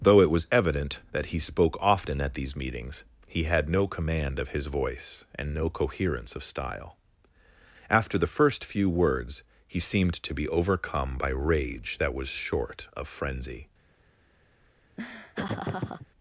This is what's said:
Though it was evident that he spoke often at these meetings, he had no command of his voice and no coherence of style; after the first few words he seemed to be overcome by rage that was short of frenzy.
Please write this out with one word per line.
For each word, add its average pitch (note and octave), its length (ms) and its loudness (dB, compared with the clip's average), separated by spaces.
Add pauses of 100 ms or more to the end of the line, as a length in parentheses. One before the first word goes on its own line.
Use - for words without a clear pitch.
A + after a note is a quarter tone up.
Though G2+ 160 10
it E2+ 120 8
was E2 200 2
evident D2+ 480 2 (120)
that - 160 -2
he - 100 -4
spoke E2+ 420 2
often F2+ 420 2
at C#2 120 -2
these C#2 220 -6
meetings, B1+ 480 -8 (240)
he E2+ 160 -2
had D#2+ 260 2
no F#2+ 180 2
command D#2 520 -2
of - 100 -6
his C#2+ 160 -4
voice C2+ 600 -4 (100)
and D2 180 -6
no D#2 160 -2
coherence C#2 640 -2
of - 80 -8
style; - 540 -6 (920)
after A2 300 2
the F2 160 2
first - 320 4
few G2 240 0
words C#2 540 2 (240)
he - 120 -4
seemed F2+ 360 2
to - 180 -4
be D2 160 -4
overcome D#2+ 680 0
by C#2 100 -2
rage C2+ 720 -2
that C#2 160 0
was C2 140 -6
short - 680 -4
of - 120 -8
frenzy. B1 600 -8 (2500)